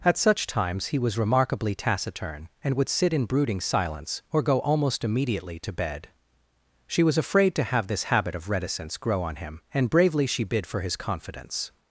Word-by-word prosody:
At 175 -1 +5
such 215 -3 +4
times 95 -1 -1
he 145 - -1
was 120 -3 -1
remarkably 115 -2 +2
taciturn, 80 -3 -3
and 140 -2 0
would 140 0 +1
sit 180 -2 +3
in 140 -6 +2
brooding 120 -6 0
silence 80 -3 -2
or 155 -1 +3
go 140 -4 +3
almost 145 -3 +1
immediately 110 -8 -2
to - - -7
bed. - - -5 0.8
She 170 - +3
was 160 -1 +4
afraid 195 +3 +4
to 150 - +2
have 115 -3 0
this - - -1
habit - - +1
of 90 +2 -9
reticence 90 -5 -3
grow 110 -5 -1
on 80 -3 -5
him, 80 +1 -11
and 130 -3 +1
bravely 160 -4 +5
she 125 -2 0
bid 110 -2 -2
for 100 - -4
his 90 -1 -2
confidence. - - -6
115 Hz, 190 wpm, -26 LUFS, 90-145 Hz, 0.8 s, At